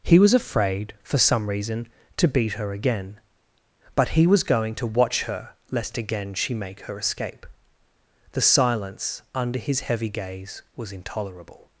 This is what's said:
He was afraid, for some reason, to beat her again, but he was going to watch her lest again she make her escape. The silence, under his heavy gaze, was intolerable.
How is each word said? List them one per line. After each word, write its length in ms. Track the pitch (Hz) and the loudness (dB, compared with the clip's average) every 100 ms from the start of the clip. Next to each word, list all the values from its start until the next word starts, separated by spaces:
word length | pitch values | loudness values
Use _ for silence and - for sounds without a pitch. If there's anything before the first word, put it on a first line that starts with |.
He 160 | - 175 | 8 8
was 140 | 202 | 8
afraid, 600 | 240 - - 101 95 104 - | 6 2 0 0 -2 -6 -12
for 140 | - 135 | -2 2
some 300 | - 117 104 | 2 2 0
reason, 400 | 101 107 113 117 _ _ - | -4 -4 -6 -6 _ _ 2
to 100 | 160 | 2
beat 260 | 127 110 | 4 0
her 200 | 107 104 | -2 -6
again, 480 | 101 127 107 95 101 _ _ _ _ _ _ - | -2 -2 -2 -6 -14 _ _ _ _ _ _ -4
but 140 | - 127 | 0 2
he 160 | 160 | 4
was 180 | 170 196 | 6 6
going 320 | - 120 110 | 4 0 0
to 120 | 110 117 | -4 -2
watch 360 | 110 120 - | 2 2 2
her 280 | - 98 110 _ _ | -4 -6 -8 _ _
lest 280 | 123 - - | -6 -4 -6
again 360 | 107 107 98 | -4 -4 -4
she 200 | 95 - | -6 -4
make 280 | 117 95 98 | -4 -6 -10
her 160 | - 104 | -10 -6
escape. 480 | - - 107 - - - _ _ _ _ _ _ _ | -6 -4 -8 -10 -20 -20 _ _ _ _ _ _ _
The 80 | - | 0
silence, 800 | - - 123 117 98 98 - - _ | 2 4 2 0 -4 -8 -10 -10 _
under 260 | 131 123 123 | -4 -2 -4
his 220 | - 135 | -4 -4
heavy 280 | - 113 110 | -2 -2 -2
gaze, 540 | 104 95 95 95 - _ | -6 -8 -10 -12 -16 _
was 160 | - 107 | -12 -10
intolerable. 760 | 98 90 110 101 90 82 - - _ | -10 -8 -6 -6 -10 -18 -20 -20 _